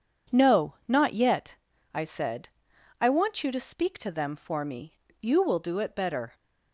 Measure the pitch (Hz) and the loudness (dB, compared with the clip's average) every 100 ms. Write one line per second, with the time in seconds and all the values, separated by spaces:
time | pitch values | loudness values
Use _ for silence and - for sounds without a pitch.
0 | _ _ _ 247 269 208 151 _ - 262 | _ _ _ 4 6 6 2 _ 0 2
1 | 302 202 247 175 - - _ _ _ 156 | 2 2 2 2 -4 -20 _ _ _ -8
2 | 160 - 135 120 - _ _ _ _ _ | -8 -4 -4 -4 -12 _ _ _ _ _
3 | 240 294 415 - 277 254 - - 349 - | 0 2 0 -2 -4 -6 -8 -4 -6 -4
4 | 208 160 147 147 - 156 147 123 160 _ | -8 -4 -6 -6 -6 -6 -6 -10 -14 _
5 | _ _ 220 311 370 175 175 180 214 - | _ _ 0 2 2 0 -2 -4 -4 -4
6 | 185 143 117 _ _ _ _ | -4 -4 -8 _ _ _ _